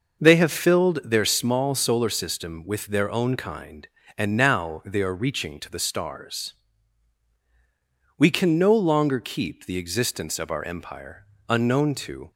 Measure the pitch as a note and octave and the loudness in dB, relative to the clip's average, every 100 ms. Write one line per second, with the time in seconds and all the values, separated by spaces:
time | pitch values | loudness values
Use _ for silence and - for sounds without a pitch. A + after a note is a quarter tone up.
0 | _ _ D#3 E3 E3 - F3 F3 F#3 D#3 | _ _ 6 8 4 2 4 4 4 0
1 | A2+ A2 G2 - A#2+ B2+ C#3 C3 - A#2 | 0 2 2 0 0 0 0 0 0 2
2 | A2+ - E2+ - F2 E2 E2 G#2 - G#2 | 0 -2 -6 -8 -8 -10 -8 -8 -2 -2
3 | G2+ A2 B2 B2+ - E2 C#2+ D#2 - _ | 0 0 -2 -2 -6 -10 -14 -18 -20 _
4 | _ - G#2 G#2+ C#3 A2 E2 D#2+ G2+ G2+ | _ -4 -2 4 4 4 -2 -8 -6 -2
5 | F#2+ F#2 C3 - D#2+ D2 - E2+ - G#2 | -2 -2 -4 -4 -10 -12 -12 -6 -6 -4
6 | D#2+ C2+ - - - _ _ _ _ _ | -8 -10 -12 -12 -12 _ _ _ _ _
7 | _ _ _ _ _ _ _ _ _ _ | _ _ _ _ _ _ _ _ _ _
8 | _ _ D#3 - F#3 D#3+ F#3+ A3+ F3 D3+ | _ _ 2 4 2 4 4 4 4 2
9 | D3 C3 - - F#2 - - F2+ E2+ G2+ | 2 0 -4 -6 -6 -6 -6 -6 -2 -2
10 | B2 - D#2 - D#2+ D2+ D#2+ F2 - C#2+ | -2 -4 -8 -6 -6 -6 -6 -10 -10 -16
11 | C#2 - _ _ - A#2 A#2+ C3 D3+ C3 | -16 -20 _ _ -2 0 2 2 0 -2
12 | - C2+ C2+ | -10 -12 -14